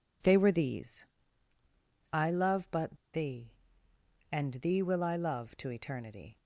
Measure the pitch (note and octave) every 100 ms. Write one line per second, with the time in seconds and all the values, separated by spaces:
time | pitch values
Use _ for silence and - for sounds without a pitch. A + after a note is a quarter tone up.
0 | _ _ F#3 G3 G3+ E3+ C#3 A2 B1 -
1 | - _ _ _ _ _ _ _ _ _
2 | _ D#3+ D#3+ F3 F#3 F#3+ F3+ E3 D#3+ -
3 | _ E3+ D3 B2 A#2 _ _ _ _ _
4 | _ _ _ D3+ C#3+ B2+ E3 F#3+ F3+ F3+
5 | F3 E3+ E3+ B2+ A#2 - C3+ A#2 - C3
6 | A2+ G#2+ D#2 -